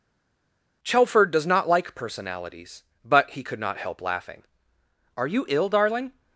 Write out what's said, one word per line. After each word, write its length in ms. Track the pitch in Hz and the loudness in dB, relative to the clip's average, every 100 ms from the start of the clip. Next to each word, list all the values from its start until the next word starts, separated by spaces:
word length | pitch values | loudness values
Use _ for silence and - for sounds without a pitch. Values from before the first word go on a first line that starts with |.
| _ _ _ _ _ _ _ _ | _ _ _ _ _ _ _ _
Chelford 480 | - 240 247 226 190 | 0 2 4 4 4
does 140 | 156 156 | 2 2
not 220 | 185 170 | 0 4
like 260 | 175 175 | 2 0
personalities, 880 | - 113 - 95 90 87 82 85 - _ _ | -10 -10 -8 -8 -10 -10 -14 -20 -20 _ _
but 280 | 117 139 - | 4 4 4
he 120 | 143 | -10
could 160 | 127 113 | -10 -6
not 180 | 107 101 | -6 -4
help 240 | 92 85 | -8 -6
laughing. 420 | 90 90 - - _ _ _ _ _ _ _ - | -4 -6 -8 -20 _ _ _ _ _ _ _ -6
Are 120 | 135 | -2
you 180 | 226 - | -2 0
ill, 220 | 143 196 | 0 2
darling?' 420 | 208 208 233 262 _ _ | 2 2 -2 -8 _ _